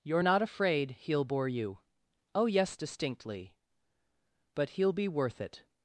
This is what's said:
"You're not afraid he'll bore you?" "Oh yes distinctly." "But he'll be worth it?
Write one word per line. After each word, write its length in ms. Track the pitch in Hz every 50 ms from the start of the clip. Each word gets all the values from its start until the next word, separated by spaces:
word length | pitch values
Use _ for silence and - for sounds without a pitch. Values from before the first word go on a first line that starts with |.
| _
"You're 200 | 147 160 170
not 200 | 175 180 185 202
afraid 500 | 220 220 - - 202 185 160 147 139 135
he'll 340 | 120 - - - 156 147 139
bore 240 | 123 139 139 131 131
you?" 300 | 123 120 110 101 95 - _ _ _ _ _ _ _ _ _ _ _
"Oh 120 | 196 233
yes 320 | 233 196 190 190 - -
distinctly." 800 | - 156 143 - - 160 135 123 _ - 113 104 95 92 92 _ _ _ _ _ _ _ _ _ _ _ _ _ _ _ _ _ _ _ _ _
"But 180 | 151 143 -
he'll 200 | - - 190 190
be 160 | 180 190 202
worth 320 | 196 165 147 135 120 - -
it? 240 | 104 92 - - _ _ _ _